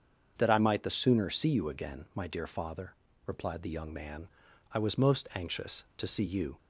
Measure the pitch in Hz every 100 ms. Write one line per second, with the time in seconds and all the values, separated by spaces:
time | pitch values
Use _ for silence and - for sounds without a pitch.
0 | _ _ _ - 110 110 110 104 - -
1 | 135 117 92 - 160 131 78 67 76 67
2 | 82 - 87 85 80 - 82 80 90 _
3 | _ _ - - 95 82 87 80 78 78
4 | 76 76 82 _ - - _ 113 107 110
5 | 135 135 - - 85 - - - - -
6 | 95 - 92 95 73 69